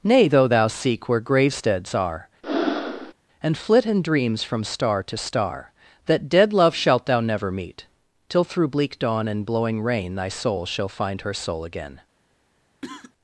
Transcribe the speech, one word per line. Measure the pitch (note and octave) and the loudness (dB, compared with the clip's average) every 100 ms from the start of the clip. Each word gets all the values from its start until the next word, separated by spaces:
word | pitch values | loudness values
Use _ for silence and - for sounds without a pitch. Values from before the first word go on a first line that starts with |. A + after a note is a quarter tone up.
Nay, | G3 C4 F#3 | 4 4 6
though | C#3 C3 | 6 6
thou | A#2 | 4
seek | A2 - C3+ A2+ - | 4 0 -2 -2 0
where | A#2 | -2
gravesteads | A#2 C3+ C#3 - A2+ F#2 F#2 | 2 4 4 2 0 0 -2
are, | A2 F2+ D#2+ - _ - - - - - - - _ _ _ | -2 -2 -6 -14 _ -4 -2 -2 -4 -8 -12 -16 _ _ _
And | D#3 D#3+ | -4 -4
flit | - A3+ | 2 2
in | A3+ G3+ | 4 -2
dreams | D#3+ D3+ A#2+ A2 | 2 0 2 -2
from | - A#2 | -4 -4
star | G#2+ - B2 G2+ | -4 -2 0 0
to | - A2 | -4 -10
star, | - B2 G2 C2+ - _ _ _ - | -4 -2 -2 -6 -14 _ _ _ -2
That | D#3+ C#3+ | -2 2
dead | E3+ G#3+ | 4 4
love | G#3 E3+ | 6 4
shalt | - E3 B2+ | 4 2 2
thou | - B2 | 2 0
never | A2+ G#2 G2+ | 0 -2 -4
meet, | F#2+ E2+ - - _ _ _ _ | -6 -8 -14 -20 _ _ _ _
Till | F3 | 0
through | F3 F#3 D3+ | 0 0 0
bleak | C#3+ C#3+ - | 0 -2 -2
dawn | B2+ A2 A2 | -2 0 -2
and | G#2 | -4
blowing | G2+ A2+ A2+ A2 | -2 0 0 -2
rain | A2+ A#2+ F2+ | -2 -2 -4
Thy | F#2+ F#2 | -6 -6
soul | - B2+ F#2+ | -4 -4 -2
shall | F2 - G2 | -4 -6 -6
find | - G2 F#2+ | -4 -6 -4
her | G#2 | -8
soul | G2 - D#2+ | -8 -6 -8
again. | E2+ F2 D2 C2 _ _ _ _ _ _ _ _ - D4 - _ | -8 -10 -12 -16 _ _ _ _ _ _ _ _ -16 -16 -20 _